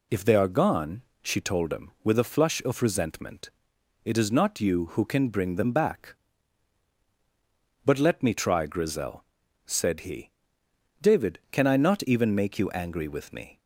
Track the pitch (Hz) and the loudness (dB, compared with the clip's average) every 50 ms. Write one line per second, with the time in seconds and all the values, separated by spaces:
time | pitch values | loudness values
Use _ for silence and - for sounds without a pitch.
0 | _ _ 113 98 - 117 110 101 98 95 90 139 175 208 165 85 76 76 90 123 | _ _ -6 0 4 4 6 6 4 4 2 2 2 2 2 0 -4 -6 -8 -12
1 | - _ _ _ _ - - 104 - - 101 87 82 78 - - - 82 _ _ | -14 _ _ _ _ -6 -6 -4 -4 -2 -2 -2 -2 -2 -4 -8 -8 -18 _ _
2 | _ 107 107 117 117 - - 143 151 160 - - - 131 120 - 127 113 92 98 | _ 2 2 2 2 0 2 2 2 2 0 -4 -4 -6 -2 0 0 0 0 0
3 | 85 80 - - - - - - - - _ _ _ _ _ _ _ _ _ _ | -4 -4 -6 -12 -14 -14 -14 -16 -20 -20 _ _ _ _ _ _ _ _ _ _
4 | _ 107 113 113 110 101 113 143 196 214 - - 107 98 90 87 85 - - - | _ -2 0 0 0 2 4 2 2 2 0 -2 0 0 2 0 -2 -2 -2 -2
5 | 104 - - 139 139 123 101 101 92 92 90 90 107 123 120 151 160 95 78 _ | -2 0 0 0 0 0 0 -2 -2 -2 -2 -2 -2 0 0 0 -2 -2 -6 _
6 | - - - _ _ _ _ _ _ _ _ _ _ _ _ _ _ _ _ _ | -18 -20 -20 _ _ _ _ _ _ _ _ _ _ _ _ _ _ _ _ _
7 | _ _ _ _ _ _ _ _ _ _ _ _ _ _ _ _ _ 139 139 135 | _ _ _ _ _ _ _ _ _ _ _ _ _ _ _ _ _ 2 2 4
8 | 143 170 170 _ - 120 104 - - 107 90 85 78 73 - 90 82 80 73 78 | 4 2 2 _ 0 0 0 0 0 0 2 0 0 -2 -4 -4 -4 -4 -4 -6
9 | 69 60 - - _ _ _ _ _ _ _ _ _ - - - - 90 80 76 | -8 -8 -10 -14 _ _ _ _ _ _ _ _ _ -6 -4 -2 0 -2 -2 -4
10 | - 92 76 58 - _ _ _ _ _ _ _ _ _ _ _ _ _ _ _ | -8 -12 -12 -12 -14 _ _ _ _ _ _ _ _ _ _ _ _ _ _ _
11 | - 208 220 175 110 92 82 - _ _ - - 135 139 135 135 143 175 202 - | 4 4 4 4 2 -2 -4 -6 _ _ 0 2 2 4 4 4 4 2 2 0
12 | - - 123 113 120 110 101 101 101 101 - - 98 - - 90 87 87 82 87 | 0 0 2 2 2 2 2 0 0 -2 -2 -2 -2 -2 -2 -6 -6 -6 -6 -6
13 | 78 73 71 71 - - - 60 57 - - _ _ | -6 -6 -6 -10 -10 -10 -14 -14 -14 -16 -20 _ _